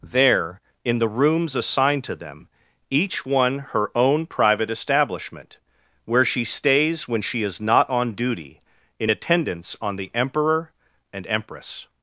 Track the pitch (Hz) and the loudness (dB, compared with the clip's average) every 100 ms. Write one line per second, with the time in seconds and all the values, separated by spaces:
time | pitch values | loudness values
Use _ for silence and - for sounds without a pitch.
0 | 82 120 135 101 82 92 _ _ 120 120 | 0 4 6 4 0 -8 _ _ -2 0
1 | 113 110 147 165 165 127 - - 135 143 | 0 2 2 2 0 -4 -2 2 2 0
2 | - 85 78 73 - _ _ _ _ 135 | -4 -10 -10 -14 -20 _ _ _ _ -2
3 | 196 - 131 135 127 139 135 113 104 120 | -2 -6 -2 2 2 0 -4 -2 0 2
4 | 131 151 160 - 110 107 107 113 - 147 | 4 2 -2 2 4 4 0 -4 0 2
5 | 131 87 - 80 64 - _ _ _ _ | 2 -2 -10 -16 -18 -20 _ _ _ _
6 | - 120 127 127 113 - 143 139 156 165 | 0 2 2 0 -4 -2 2 2 2 -4
7 | - 113 - 120 104 - 107 120 143 127 | -4 -4 -2 -4 -4 -4 2 4 4 0
8 | 123 104 123 101 73 - _ _ _ _ | -2 -2 -4 -4 -10 -20 _ _ _ _
9 | 110 120 - 170 120 85 85 - 107 98 | -2 -2 2 2 2 -4 -8 -6 -4 -4
10 | 95 117 131 156 151 160 165 _ _ _ | -4 -2 0 0 0 0 -4 _ _ _
11 | _ 98 95 110 - 73 - - - _ | _ -12 -4 -4 -4 -16 -14 -16 -18 _